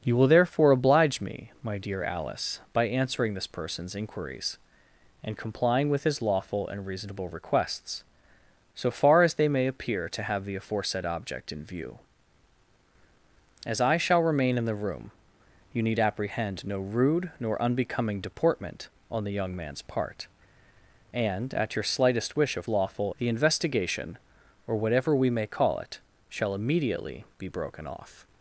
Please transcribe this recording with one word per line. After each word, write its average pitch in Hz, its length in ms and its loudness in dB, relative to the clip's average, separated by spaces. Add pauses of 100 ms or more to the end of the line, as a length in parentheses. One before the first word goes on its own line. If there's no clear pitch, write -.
You 120 120 2
will 131 120 8
therefore 156 440 8
oblige 135 500 6
me, 101 280 -8 (140)
my 107 140 -4
dear 95 260 -4
Alice, 80 560 -4 (140)
by 117 140 4
answering 123 480 0
this 92 100 -6
person's 85 480 -8
inquiries, 95 640 -8 (680)
and 110 140 -6
complying 123 520 0
with 143 160 0
his 143 180 0
lawful 101 440 0
and 98 200 -8
reasonable 95 420 -8
requests, - 720 -2 (720)
so - 160 -2
far 147 320 6
as 170 140 4
they 151 120 2
may 135 200 2
appear 101 420 -2
to - 140 -8
have 101 220 -4
the 98 100 -4
aforesaid 95 500 -4
object 80 460 -6
in 76 140 -10
view. 78 340 -10 (1700)
As 113 140 -4
I 131 180 4
shall 170 260 4
remain 135 340 2
in 117 80 0
the 113 80 0
room, 98 380 -6 (600)
you 117 120 0
need 113 160 2
apprehend 104 640 -2
no 98 140 -4
rude 131 500 0 (100)
nor 110 220 -2
unbecoming 120 600 -2
deportment, - 680 -2 (240)
on 110 140 -4
the 101 60 -4
young 95 220 -2
man's 78 280 -8
part; - 460 -6 (840)
and, 113 400 -2
at - 220 -2
your 107 80 -2
slightest 127 540 2
wish, 147 180 0
of - 140 -6
lawful, 101 480 0
the 120 100 -2
investigation, 117 920 0 (480)
or 113 100 -2
whatever 120 380 2
we 131 160 4
may 113 160 -2
call 101 320 0
it, - 200 -12 (300)
shall 98 260 -2
immediately 110 680 -2 (120)
be 95 120 -10
broken 78 360 -6
off." - 420 -12 (140)